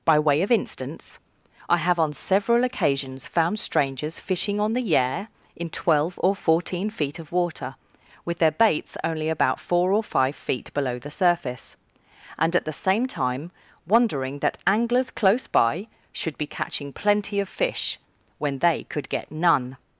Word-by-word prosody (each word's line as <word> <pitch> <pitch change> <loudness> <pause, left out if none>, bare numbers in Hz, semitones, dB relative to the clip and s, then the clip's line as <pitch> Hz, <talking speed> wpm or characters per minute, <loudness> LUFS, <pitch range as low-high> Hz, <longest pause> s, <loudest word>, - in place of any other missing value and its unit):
By 160 -2 +5
way 150 -1 +3
of 200 - -1
instance, 235 - +1 0.5
I 175 - +4
have 175 +1 +1
on 155 -2 +1
several 220 +9 +2
occasions 135 - -1
found 170 +5 +1
strangers 145 -1 0
fishing 200 +2 0
on 215 +2 +1
the 250 - 0
Yare 170 - +1 0.3
in 170 -2 -5
twelve 160 +2 +1
or 195 +2 +3
fourteen 180 +4 0
feet 150 -6 -3
of 160 -1 -11
water, 175 -7 -1 0.5
with 170 0 -3
their 160 -2 +3
baits 220 -9 +2
only 160 -1 -1
about 150 -5 +1
four 180 +2 +1
or 220 +2 +2
five 130 -6 +1
feet 125 - -4
below 125 -4 -1
the 145 - -9
surface, 175 - 0 0.6
and 165 +2 +1
at - - +2
the 155 -2 -2
same 200 +7 +2
time 140 - -3 0.3
wondering 145 - +2
that - - 0
anglers 240 +5 +2
close 215 +3 +2
by 165 - +2 0.2
should 165 - -3
be 150 - -3
catching 140 -1 -4
plenty 205 +1 +1
of 200 - -2
fish - - -2 0.4
when 140 -2 -2
they 170 +2 +2
could 150 - -6
get - - -4
none. 150 -6 +2
170 Hz, 165 wpm, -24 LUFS, 145-200 Hz, 0.6 s, By